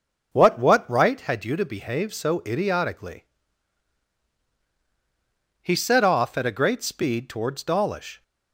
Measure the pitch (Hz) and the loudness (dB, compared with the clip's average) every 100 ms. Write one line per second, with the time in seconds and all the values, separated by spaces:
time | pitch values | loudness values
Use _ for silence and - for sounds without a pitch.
0 | _ _ _ 127 202 - 131 226 - 120 | _ _ _ 6 6 6 4 4 2 2
1 | 180 269 - 117 110 160 175 98 113 127 | 2 0 -6 -6 -4 -4 -4 -6 -6 -6
2 | 208 - 151 170 - 120 196 180 151 - | -6 -4 -4 -4 -4 -4 -2 -2 -4 -6
3 | 92 - _ _ _ _ _ _ _ _ | -14 -14 _ _ _ _ _ _ _ _
4 | _ _ _ _ _ _ _ _ _ _ | _ _ _ _ _ _ _ _ _ _
5 | _ _ _ _ _ _ - 180 - 254 | _ _ _ _ _ _ -4 -2 2 4
6 | 202 147 120 - 123 104 156 247 - - | 4 2 0 -2 -4 0 0 0 -8 -4
7 | 151 117 131 113 117 135 - 180 196 80 | -2 -2 -4 -6 -6 -4 -2 -2 -2 -6
8 | - - _ _ _ | -14 -20 _ _ _